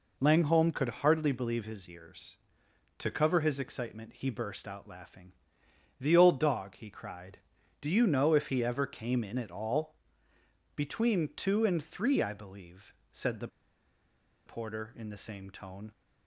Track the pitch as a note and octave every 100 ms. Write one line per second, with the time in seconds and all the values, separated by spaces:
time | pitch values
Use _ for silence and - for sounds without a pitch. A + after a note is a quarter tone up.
0 | _ _ C#3+ D#3+ D3+ E3 D#3+ - A#2+ -
1 | D3 D#3 D3+ B2 A#2 A#2 G#2+ G#2+ F#2 E2+
2 | E2 E2+ - - _ _ _ _ _ _
3 | - - D#3 E3+ D#3 C3+ B2+ - A#2 A2
4 | A2 - C3+ A2+ G#2+ - G#2+ G2 G#2 F2+
5 | F#2 F#2+ F2+ _ _ _ _ _ _ _
6 | C3+ E3+ F3+ C#3 D3+ A2+ G2 - G#2+ -
7 | G#2 F2+ F#2 - _ _ _ _ D3 G3
8 | A#3 C3+ D3 D3+ - C3 A#2 A#2+ C#3 -
9 | A#2 B2 G2+ A#2+ G#2+ F2+ A2 C3+ D#3 _
10 | _ _ _ _ _ _ _ - D3 -
11 | A#3 G3+ D3+ - - G#3 A3 E3+ - -
12 | A3+ B3+ G#2 G2+ G2+ G2 F2 F2+ - _
13 | _ - B2+ A2+ A2+ _ _ _ _ _
14 | _ _ _ _ - - A2 A2 A2 A#2+
15 | A2 G#2 - G2+ G2 - F#2+ F#2+ G#2+ _
16 | _ _